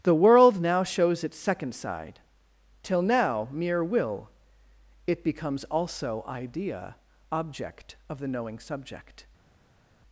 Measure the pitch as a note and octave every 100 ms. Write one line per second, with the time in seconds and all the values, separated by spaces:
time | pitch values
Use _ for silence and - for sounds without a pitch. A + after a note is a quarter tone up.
0 | - D#3+ G3+ A#3+ B3 G3 E3+ F3+ F#3 -
1 | F3 E3+ D#3 - - F3+ C3+ - A2 E2+
2 | D#2+ - _ _ _ _ _ _ - F3+
3 | F#3 B3 F3 A2+ A#2 C#3+ F3 F3 E3+ A3+
4 | A#2+ G#2 A2+ _ _ _ - - - -
5 | - E3+ E3 D3 D#3 C#3 - D#3 F3 -
6 | C3+ A2 - B2+ B2 D3+ G3 G2 F#2+ -
7 | _ _ _ D#3+ E3 C#3 F#2 - - -
8 | - C3 C#3 B2+ A2+ A2 - C#3+ C3 -
9 | - - - _ _ _ _ _ _ _
10 | _